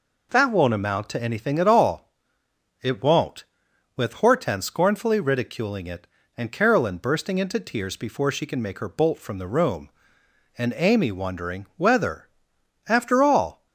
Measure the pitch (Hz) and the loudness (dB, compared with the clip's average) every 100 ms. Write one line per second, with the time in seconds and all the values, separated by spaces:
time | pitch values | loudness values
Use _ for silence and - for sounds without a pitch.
0 | _ _ _ 240 269 208 135 104 101 98 | _ _ _ 2 4 4 4 2 0 -2
1 | 107 123 117 113 143 147 185 226 120 80 | -4 -6 -4 -4 -4 2 4 6 4 0
2 | _ _ _ _ _ _ _ _ 127 110 | _ _ _ _ _ _ _ _ -6 0
3 | 131 160 92 - - _ _ _ _ - | 4 4 2 -8 -20 _ _ _ _ -6
4 | 120 - 226 247 - 101 - - 185 208 | -6 2 4 4 0 -4 -4 0 0 2
5 | 226 220 139 131 110 - 107 101 87 87 | -2 0 0 -2 -4 -6 -6 -6 -8 -12
6 | _ _ _ - 120 - 214 208 110 87 | _ _ _ -10 -10 0 2 2 0 -4
7 | 120 156 - 185 190 233 - 117 95 - | -2 -2 -2 -4 -2 -6 -6 -6 -6 -8
8 | 117 - 139 - 147 139 107 92 101 - | -10 -4 -4 -4 -6 -6 -6 -8 -10 0
9 | 160 - - 98 92 135 165 82 71 _ | 0 0 -8 -8 -4 0 0 -2 -10 _
10 | _ _ _ _ _ - 120 117 175 233 | _ _ _ _ _ -6 -4 0 2 2
11 | 139 95 95 90 87 92 101 - 190 247 | 0 -2 -6 -6 -8 -8 -12 -2 2 2
12 | 113 76 _ _ _ _ _ _ - 233 | 0 -6 _ _ _ _ _ _ -2 -2
13 | 240 247 285 240 82 - _ | 2 2 4 4 0 -8 _